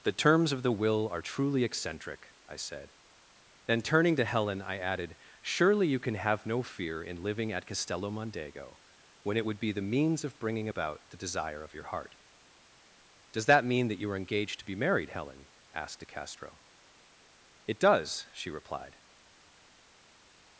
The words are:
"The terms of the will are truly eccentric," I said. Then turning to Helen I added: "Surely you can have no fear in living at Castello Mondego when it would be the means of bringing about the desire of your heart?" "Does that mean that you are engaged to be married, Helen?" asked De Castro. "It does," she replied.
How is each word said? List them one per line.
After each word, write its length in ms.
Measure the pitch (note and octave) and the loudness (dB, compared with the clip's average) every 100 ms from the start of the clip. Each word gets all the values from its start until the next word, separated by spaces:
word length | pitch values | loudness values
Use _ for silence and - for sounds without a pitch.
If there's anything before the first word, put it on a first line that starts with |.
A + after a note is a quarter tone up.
"The 80 | A2 | 0
terms 400 | G2 D3+ D#3+ E3 | 4 6 6 6
of 120 | C3 | 2
the 80 | B2 | 2
will 360 | G#2 G#2+ A2 G#2+ | 2 2 2 0
are 120 | F2 | -4
truly 460 | - - C#3 C3+ | -4 -2 2 2
eccentric," 680 | A#2 - F2+ D#2+ - C#2 - - - | 0 -2 -6 -8 -10 -12 -16 -20 -16
I 80 | |
said. 380 | D2+ - C#2+ C#2+ - - - - - - - - | -12 -10 -10 -14 -20 -20 -20 -20 -20 -20 -10 0
Then 140 | A#2 | 0
turning 340 | - D#3+ E3+ | 4 4 6
to 100 | D3+ | 4
Helen 360 | G#2+ A2+ G#2 G2 | 2 2 0 -2
I 160 | G2 G2 | -4 -4
added: 400 | F#2 F#2 F2 E2+ - - | -2 -2 -6 -10 -20 -14
"Surely 480 | - - F3+ G#3 F3+ | -8 2 4 6 2
you 100 | C3 | 2
can 160 | B2+ | 0
have 300 | G#2 G#2 G#2+ | 0 0 0
no 180 | A2 A#2+ | 0 -4
fear 400 | B2 - E2 D#2+ | -4 -6 -6 -6
in 180 | F2 F2 | -8 -4
living 300 | G2 G#2+ A2 | -2 -2 -2
at 160 | F#2 - | -4 -6
Castello 420 | G2+ - F2+ G2+ | -8 -4 -4 -4
Mondego 720 | G#2+ A2 F#2 D2 C#2 C2 - - - - - | -6 -6 -8 -10 -10 -14 -18 -20 -20 -20 -8
when 120 | G2+ | -2
it 100 | A2 | 0
would 160 | A2 G#2 | 0 -2
be 120 | A2 | -2
the 240 | G2+ G2 | -2 0
means 280 | B2+ D#3 D#3+ | 2 2 2
of 160 | C#3 - | -4 -4
bringing 300 | A2 A2+ G#2+ | -4 -2 -4
about 440 | G2 D#2 D2 - | -4 -4 -6 -14
the 60 | E2+ | -10
desire 460 | F#2+ F#2 D#2 D2+ | -6 -4 -4 -8
of 120 | D#2 | -10
your 160 | D#2 D#2 | -12 -8
heart?" 260 | E2+ - - - - - - - - - - - - - | -8 -8 -18 -20 -20 -20 -20 -20 -20 -20 -20 -20 -20 -8
"Does 160 | A2+ G#2+ | 0 6
that 180 | C#3+ | 6
mean 220 | B2 B2 B2 | 8 2 2
that 140 | F#2+ | 0
you 100 | G#2 | -2
are 60 | G2 | -4
engaged 420 | F#2 G#2 G#2+ - | 0 -2 -2 -6
to 60 | |
be 100 | - | -8
married, 360 | G2 D3+ D#3+ D#2 | -2 0 0 -2
Helen?" 400 | F2+ C#2+ C2+ C2+ - - | -8 -8 -12 -20 -20 -12
asked 280 | D#2 D2+ - | -10 -10 -12
De 60 | - | -12
Castro. 560 | - C#2+ - - - - - - - - - - - - - | -12 -12 -12 -16 -18 -20 -20 -20 -20 -20 -20 -20 -20 -20 -12
"It 140 | - A2 | -6 4
does," 480 | G3 D#3 D2 - - | 6 6 2 -8 -10
she 180 | - F2+ | -12 -10
replied. 480 | D2+ - C#2+ C2+ - - - - - - - - - - - - - - - - | -10 -8 -8 -8 -18 -20 -20 -20 -20 -20 -20 -20 -20 -20 -20 -20 -20 -20 -20 -20